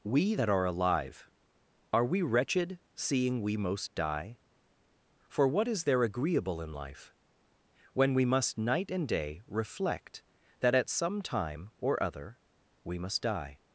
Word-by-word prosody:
We 145 - +3
that 125 - +1
are 95 -2 +4
alive, 90 0 0 0.6
are 120 - +5
we 185 +10 +1
wretched, 175 +7 +1
seeing 125 -3 +1
we 105 +1 -1
most 100 -1 -3
die? 85 +8 -3 0.9
for 140 - +4
what 210 - +2
is 200 -8 -1
there 130 -4 +4
agreeable 115 - 0
in 80 -1 -8
life, 70 -1 -11 0.8
when 135 0 +4
we 130 0 +5
must 130 -2 +2
night 125 - 0
and 180 -6 -2
day 75 -2 -2
reflect 110 0 -4 0.4
that, 125 0 +4
at 130 -1 +5
some 180 +5 0
time 85 - -4
or - - 0
other, 70 0 -5 0.4
we' 90 +1 -5
must 90 +3 -2
die 80 -12 -3
115 Hz, 150 wpm, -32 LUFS, 90-135 Hz, 0.9 s, are